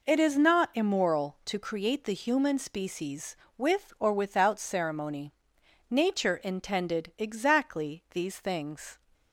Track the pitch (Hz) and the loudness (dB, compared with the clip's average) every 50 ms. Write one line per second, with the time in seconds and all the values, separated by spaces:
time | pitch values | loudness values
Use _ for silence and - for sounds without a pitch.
0 | _ - 311 302 311 311 277 285 294 330 339 349 330 - - 233 214 208 202 190 | _ 2 4 4 4 4 4 6 6 6 6 4 2 2 0 0 0 2 4 4
1 | 185 170 160 147 143 147 - _ _ - - 202 - - 220 202 196 220 269 277 | 4 4 2 2 0 -4 -8 _ _ -8 -8 -6 -6 -6 -6 -2 -2 -2 -2 -2
2 | - - 196 - - 233 240 269 277 285 277 262 - - - 202 190 185 - - | -2 -6 -6 -4 -2 0 0 2 2 2 0 0 -4 -6 -6 -6 -6 -6 -6 -8
3 | 160 143 139 156 - - - _ - _ _ - 240 311 370 403 - - - _ | -8 -8 -8 -10 -12 -14 -16 _ -20 _ _ -2 0 0 0 0 -2 -12 -8 _
4 | - 214 208 202 202 196 - 202 185 208 208 - - - - 185 165 160 156 151 | 0 0 2 0 -2 0 2 4 4 4 4 0 -8 -4 -2 -2 -2 -2 -4 -4
5 | 151 151 147 143 143 147 _ _ _ _ _ _ _ _ _ _ _ _ 233 269 | -6 -6 -6 -8 -10 -12 _ _ _ _ _ _ _ _ _ _ _ _ 0 2
6 | 330 381 392 - - 208 175 - - 196 185 185 - - 202 185 180 170 170 165 | 2 2 0 0 0 0 -2 0 -4 -6 -6 -6 -4 -2 -2 -2 0 0 -2 -2
7 | 160 - _ - 220 214 220 220 220 277 311 302 262 _ - 160 156 147 151 165 | -4 -6 _ -8 -8 -8 -6 -2 2 2 2 2 2 _ -6 -6 -6 -6 -8 -12
8 | _ _ - 180 175 190 - - _ 196 185 165 147 147 151 - - - - _ | _ _ -6 -4 -4 -4 -8 -6 _ -4 -4 -4 -4 -8 -10 -12 -14 -18 -18 _
9 | _ _ _ _ _ _ | _ _ _ _ _ _